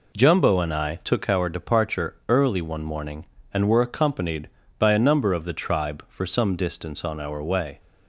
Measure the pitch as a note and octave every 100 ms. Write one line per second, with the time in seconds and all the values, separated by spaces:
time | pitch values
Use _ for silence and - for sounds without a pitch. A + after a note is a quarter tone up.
0 | _ - C3+ F#3 C3 F#2 E2+ D2+ D2+ F2
1 | - A#2 - F#2+ F2 E2+ - A2+ G#2+ -
2 | E2+ - - B2+ C#3 F#2+ E2 D#2+ D#2 D#2
3 | D2 D2+ - - - G2+ G2+ A2+ A#2+ -
4 | D3+ C#3 E2+ D#2+ D2+ _ _ _ A2 G#2+
5 | B2+ D3+ A2 F2 E2 D#2+ - D#2+ D2+ D2+
6 | - - F#2 - G#2+ F2+ F2 - E2 D2+
7 | D#2+ D#2 D2 D2 D#2 F#2 D2+ C#2 _ _